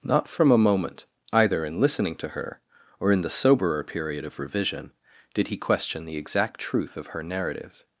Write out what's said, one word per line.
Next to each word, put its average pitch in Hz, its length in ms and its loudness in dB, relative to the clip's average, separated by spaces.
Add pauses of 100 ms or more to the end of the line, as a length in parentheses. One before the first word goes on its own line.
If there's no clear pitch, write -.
Not 147 240 2
from 151 240 4
a 120 60 8
moment, 98 480 2 (260)
either 98 340 2
in 80 140 -6
listening 107 380 0
to - 120 -8
her - 300 -10 (400)
or 98 120 2
in 98 100 4
the 82 80 -2
soberer 90 540 4
period 76 420 -6
of 76 140 -10
revision, 73 520 -4 (420)
did 104 140 0
he 101 100 -6
question - 480 -2
the 80 120 -8
exact 98 420 -4
truth - 380 -4
of 76 100 -10
her 80 160 -8
narrative. 85 600 -6 (160)